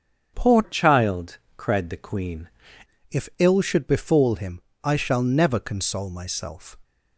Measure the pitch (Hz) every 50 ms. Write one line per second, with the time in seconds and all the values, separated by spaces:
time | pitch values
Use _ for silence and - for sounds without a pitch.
0 | _ _ _ _ _ _ _ - - 247 247 220 220 - - - - 160 143 131
1 | 113 104 95 87 85 85 - - _ _ _ - - - 107 98 90 82 90 -
2 | - - - 101 90 90 82 80 82 - _ _ _ - - - - _ _ _
3 | _ _ - 139 - - - _ 180 180 185 196 180 - - 170 135 - 143 -
4 | - - 160 151 135 120 110 85 104 92 87 90 _ _ _ _ - 147 147 143
5 | - - 135 123 123 123 131 147 170 160 120 101 - - 107 98 - - - 98
6 | 98 95 90 90 90 92 - - - 80 82 - - - - - - _ _ _
7 | _ _ _